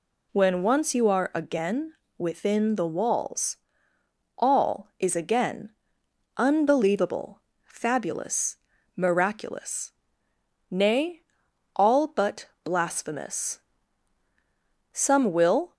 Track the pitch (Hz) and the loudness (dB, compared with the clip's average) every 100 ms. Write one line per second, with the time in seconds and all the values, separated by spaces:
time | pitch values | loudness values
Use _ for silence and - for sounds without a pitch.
0 | _ _ _ 202 190 180 190 277 302 247 | _ _ _ 2 2 2 0 0 0 2
1 | 220 190 180 - 156 165 165 247 320 _ | 2 2 -2 -6 -6 -6 -4 -4 -6 _
2 | _ _ 175 165 202 208 214 208 170 160 | _ _ -6 -2 -2 0 0 0 -2 -2
3 | 233 165 - - - - _ _ _ _ | -2 -2 -4 -6 -6 -6 _ _ _ _
4 | _ _ _ - 254 269 - - - _ | _ _ _ -2 2 4 2 -4 -12 _
5 | 185 170 160 233 180 - 208 _ _ _ | -2 -2 -2 0 0 -4 -14 _ _ _
6 | _ _ _ - 247 311 285 285 196 196 | _ _ _ -2 2 2 4 4 4 2
7 | 180 - - - _ _ _ - 233 254 | 0 -2 -8 -16 _ _ _ -6 -2 -2
8 | 180 - - - - - _ _ _ - | -2 -6 -6 -4 -4 -8 _ _ _ -2
9 | 180 175 190 208 - - - - - _ | 0 2 0 -2 -10 -10 -8 -8 -10 _
10 | _ _ _ _ _ _ _ 185 208 240 | _ _ _ _ _ _ _ 0 2 2
11 | 330 330 _ _ _ _ _ - 208 269 | -2 -8 _ _ _ _ _ 2 4 4
12 | 302 - 196 220 - _ - 180 175 - | 0 -2 -2 -4 -20 _ -4 -2 -2 -4
13 | - 151 - - - - _ _ _ _ | -8 -10 -8 -6 -6 -10 _ _ _ _
14 | _ _ _ _ _ _ _ _ _ - | _ _ _ _ _ _ _ _ _ -4
15 | - 277 233 170 170 233 349 | 2 4 4 4 4 4 0